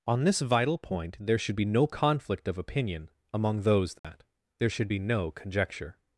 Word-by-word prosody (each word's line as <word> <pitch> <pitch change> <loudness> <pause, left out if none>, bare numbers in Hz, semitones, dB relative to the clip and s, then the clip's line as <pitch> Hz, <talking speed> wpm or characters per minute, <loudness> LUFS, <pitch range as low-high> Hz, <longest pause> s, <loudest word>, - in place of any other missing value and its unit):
On 120 +3 +2
this 190 -1 +4
vital 130 +5 +3
point 90 - -6
there 110 +2 +2
should 105 -1 -3
be 105 -1 +1
no 115 +7 +5
conflict 150 -11 0
of 95 -1 -2
opinion 90 - -4 0.2
among 105 0 0
those 100 -4 +3
that. - - -17 0.3
There 115 - +2
should 110 0 -2
be 105 -1 -1
no 100 -4 0
conjecture. 100 +2 -4
105 Hz, 185 wpm, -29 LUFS, 95-120 Hz, 0.3 s, no